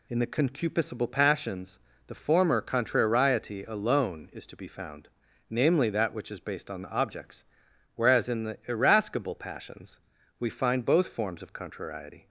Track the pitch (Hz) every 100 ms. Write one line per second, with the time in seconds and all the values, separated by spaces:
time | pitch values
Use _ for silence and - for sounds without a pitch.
0 | _ 120 120 - 135 - 170 165 156 120
1 | 120 139 143 151 120 92 92 - _ _
2 | - 117 - 165 185 117 - 127 113 131
3 | 110 120 139 120 - 101 95 107 107 143
4 | 110 80 78 113 - - 95 - 85 73
5 | - _ _ _ _ 113 143 170 113 101
6 | 110 107 - 98 - 92 - 95 92 110
7 | 120 87 78 - _ _ _ _ _ -
8 | 117 127 113 113 110 107 - 113 135 214
9 | - 123 92 85 95 76 - - - -
10 | _ _ _ _ 120 - 123 127 117 160
11 | 180 - 101 85 92 - 85 - 82 76
12 | 73 78 _